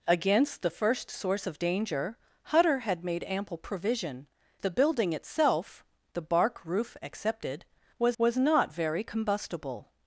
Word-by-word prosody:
Against 195 - +4
the 175 - +2
first 215 +9 0
source 195 +1 -2
of 160 -5 -6
danger 185 - -1 0.3
Hutter 320 -3 +5
had 190 -8 -2
made 175 -1 -2
ample 190 -2 -4
provision, 175 - -3 0.3
the 195 - -2
building 240 - +3
itself, 295 - 0 0.3
the 175 - -3
bark 170 +6 +1
roof 200 +8 -2
excepted, 210 -8 -4 0.3
was 240 0 +3
was 235 +1 +3
not 285 +5 +4
very 165 +3 -1
combustible. 220 -3 -4
200 Hz, 135 wpm, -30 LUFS, 175-235 Hz, 0.3 s, Hutter